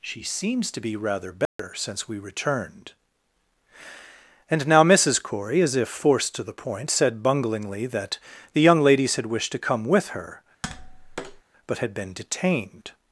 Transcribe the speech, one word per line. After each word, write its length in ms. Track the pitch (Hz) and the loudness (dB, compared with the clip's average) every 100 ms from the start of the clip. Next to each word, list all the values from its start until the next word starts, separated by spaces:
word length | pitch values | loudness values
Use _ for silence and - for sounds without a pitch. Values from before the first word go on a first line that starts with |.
"She 200 | - 120 | -12 -10
seems 480 | - - 196 254 214 | -8 -4 -2 -2 -4
to 100 | - | -4
be 140 | 110 | -6
rather 360 | 107 107 98 92 | -2 -2 -2 -4
better 440 | 90 127 - 90 | -4 -6 -4 -12
since 340 | - - 98 - | -8 -8 -8 -8
we 100 | 104 | -10
returned." 760 | 98 - 151 135 82 - - _ _ _ _ _ _ _ _ - - - - - _ _ _ | -8 -4 -2 -2 -4 -12 -20 _ _ _ _ _ _ _ _ -20 -20 -20 -20 -20 _ _ _
And 160 | 160 139 | -2 6
now 160 | 156 | 8
Missus 380 | 160 190 151 123 | 10 8 6 0
Corey, 400 | - 107 101 156 | -4 -8 -2 0
as 160 | 160 131 | 2 2
if 140 | 110 | -2
forced 440 | - 147 123 - - | 2 4 4 2 -6
to 80 | |
the 100 | 107 | -10
point, 360 | - - 104 147 | -10 -8 -8 -4
said 320 | - 135 113 | 2 2 2
bunglingly 640 | 120 139 120 110 104 101 123 | 0 2 0 -4 -6 -8 -4
that 300 | 113 98 - - - - | -6 -6 -12 -14 -20 -4
the 80 | 156 | 4
young 180 | 160 170 | 6 6
ladies 360 | 143 135 131 - | 6 6 4 -2
had 100 | 113 | -4
wished 260 | 113 - | -4 -4
to 60 | 120 | -6
come 260 | - 123 | -2 -2
with 240 | 110 190 - | 2 0 0
her, 340 | 95 87 - _ _ - - - - - - - - _ _ - | -10 -12 -18 _ _ -12 -12 -16 -18 -14 -14 -14 -18 _ _ -6
but 100 | 123 | -4
had 160 | 117 | -4
been 200 | 101 95 | -6 -10
detained. 800 | 92 - - 185 156 90 - - _ _ | -12 -10 -2 0 0 -4 -16 -20 _ _